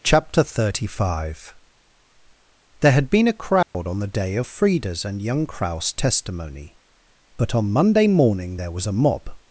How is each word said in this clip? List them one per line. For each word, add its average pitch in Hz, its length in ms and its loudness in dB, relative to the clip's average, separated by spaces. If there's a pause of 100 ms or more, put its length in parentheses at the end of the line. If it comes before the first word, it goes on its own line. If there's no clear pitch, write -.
CHAPTER 156 400 2
thirty 104 680 -2
five 80 440 -8 (1300)
There 147 100 6
had 139 180 2
been 220 200 4
a 220 40 0
crowd 175 540 0
on 90 140 -4
the 104 80 -4
day 98 300 -4
of 123 100 -2
Frieda's 135 580 -2
and 101 160 -6
young 127 240 -2
Kraus' 85 480 -6
testimony, 78 840 -4 (580)
but - 160 0
on 104 200 0
Monday 214 340 4
morning 104 500 2
there 87 160 -6
was 90 160 -6
a 101 60 -4
mob. 110 380 0 (200)